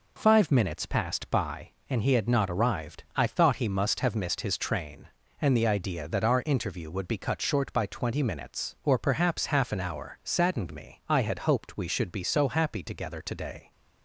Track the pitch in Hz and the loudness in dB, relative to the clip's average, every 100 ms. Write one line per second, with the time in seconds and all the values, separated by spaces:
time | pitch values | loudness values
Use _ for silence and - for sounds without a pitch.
0 | _ - 214 220 180 131 92 78 - 123 | _ 0 6 6 6 4 4 -2 -2 -2
1 | 85 - - 104 78 76 - _ _ 120 | -2 -6 0 0 0 -6 -12 _ _ 0
2 | 113 127 104 120 95 90 120 90 76 - | 2 2 4 2 2 2 2 0 -6 -14
3 | - - 120 - 165 120 110 98 104 - | -6 -2 0 4 2 4 0 0 0 0
4 | 127 104 90 - 104 - - 104 76 73 | 0 0 -2 -4 -4 -4 -2 -2 -4 -14
5 | - _ _ _ 147 123 113 104 92 85 | -20 _ _ _ 2 4 4 2 0 -4
6 | 78 101 110 127 156 135 104 87 80 90 | -2 0 2 2 2 0 0 -6 -4 -4
7 | 90 113 - - - 143 135 120 104 - | -2 -4 -2 -4 0 0 0 -2 -2 -2
8 | 120 127 127 76 - - - - - 131 | -2 0 0 -2 -8 -10 -10 -4 0 2
9 | 147 123 175 - - 143 127 98 87 76 | 2 2 0 0 0 0 0 -2 -4 -6
10 | - - - - 180 151 90 131 - - | -10 -12 -6 0 0 0 -4 -8 -14 -18
11 | - 147 117 - - 131 - - 87 - | -2 0 0 -2 0 0 -2 -6 -4 -2
12 | 98 98 92 151 139 156 160 98 82 98 | -2 -2 -2 0 2 0 -2 -4 -8 -8
13 | 85 80 - 85 76 76 - _ _ _ | -8 -8 -8 -6 -6 -8 -18 _ _ _